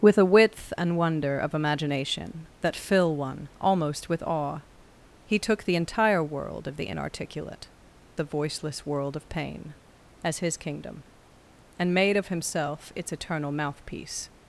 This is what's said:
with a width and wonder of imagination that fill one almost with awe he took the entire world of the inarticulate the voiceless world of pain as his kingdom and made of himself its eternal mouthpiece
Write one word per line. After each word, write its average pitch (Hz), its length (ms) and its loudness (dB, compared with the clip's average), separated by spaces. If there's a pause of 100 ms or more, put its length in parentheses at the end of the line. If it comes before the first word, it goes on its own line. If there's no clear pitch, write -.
with 208 160 10
a 196 80 8
width 214 540 6
and 170 180 2
wonder 156 400 0
of 139 160 -2
imagination 151 920 -2 (140)
that 170 140 0
fill 180 400 2
one 143 340 -6 (120)
almost 170 480 0
with 170 140 -2
awe 151 380 -2 (640)
he 214 100 2
took 214 260 0
the 180 120 2
entire 180 480 2
world 147 440 -6
of 139 80 -8
the 160 140 -6
inarticulate - 800 -8 (480)
the 160 80 -2
voiceless 151 600 -4
world 143 320 -4
of - 100 -12
pain 147 460 -8 (500)
as 165 140 -2
his 165 180 -2
kingdom 147 480 -10 (720)
and 175 160 2
made 196 220 4
of 196 120 0
himself 156 680 -4
its - 160 -8
eternal 151 400 -4
mouthpiece - 800 -8 (180)